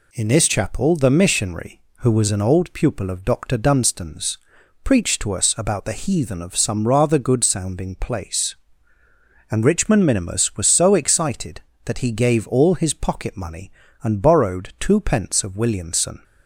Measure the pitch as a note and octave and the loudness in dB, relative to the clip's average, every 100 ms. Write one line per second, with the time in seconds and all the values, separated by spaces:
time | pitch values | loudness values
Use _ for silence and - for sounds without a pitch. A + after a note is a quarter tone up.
0 | _ - G#2+ C3+ - - G2 - C3+ E3+ | _ -6 2 2 4 0 -2 0 0 2
1 | C3+ D3 F#3+ - F#2+ E2 - - _ _ | 4 4 4 2 -4 -8 -12 -18 _ _
2 | A#2+ A2 G#2 G#2 G#2 E3 F3 - D3+ - | 2 2 2 0 4 2 2 0 0 0
3 | F#2+ F#2 F#2+ A#2+ - A#2+ B2 C#3 A#2 - | -6 -4 -2 -4 -2 0 2 2 0 -4
4 | E2 E2 - - _ _ _ _ - C4 | -12 -8 -8 -10 _ _ _ _ 2 2
5 | F3+ - G#2+ F2+ - - G#2+ G2+ A2 G#2+ | 2 -4 -4 -2 -2 -2 -4 -4 -6 -6
6 | - F#3 A#2+ F2 F2 - - G#2+ G#2+ C#3 | -2 -2 -2 -6 -6 -4 -2 0 2 2
7 | D3+ D#3 A#2+ B2+ - G#2 F#2 F#2 F#2+ F2+ | 4 2 2 2 0 -2 -6 -8 -10 -6
8 | - A#2 - - - - _ _ _ _ | -4 -4 -6 -6 -6 -10 _ _ _ _
9 | _ _ _ _ _ A2 A#2 F3 - G#3+ | _ _ _ _ _ 0 2 0 2 4
10 | E3+ G#2+ E2+ F#2 - - - - F3+ G3 | 4 0 -2 -4 -4 -2 0 4 4 4
11 | B2+ - D#3 - - - _ _ - A#2 | 2 -2 -2 -6 -12 -14 _ _ -8 -4
12 | B2 A2 B2 A#2 - B2 E3 F3+ D#3 - | -4 0 2 2 0 2 4 2 -2 -2
13 | - - A2 - E2+ E2 F#2+ - - _ | -4 -4 -8 -8 -10 -10 -16 -20 -20 _
14 | A2+ G#2 C#3 E3 G2+ F#2 F#2+ - - G#3 | -4 2 4 4 2 -2 -10 -8 0 2
15 | - C3 F2 - G#2 F#2+ A#2 G2+ E2 - | 2 -2 -2 -6 -6 -4 -2 -2 -4 -6
16 | - A2 _ _ | -6 -8 _ _